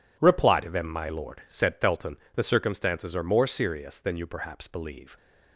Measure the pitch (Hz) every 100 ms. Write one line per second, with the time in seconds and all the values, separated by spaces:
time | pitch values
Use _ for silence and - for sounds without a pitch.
0 | _ _ 165 180 127 85 82 87 80 80
1 | 80 78 69 - - - 95 - 104 85
2 | 87 - _ - 117 120 107 98 95 85
3 | 90 87 85 110 131 - 104 76 69 -
4 | 95 87 85 85 82 73 - 90 78 67
5 | 67 - _ _ _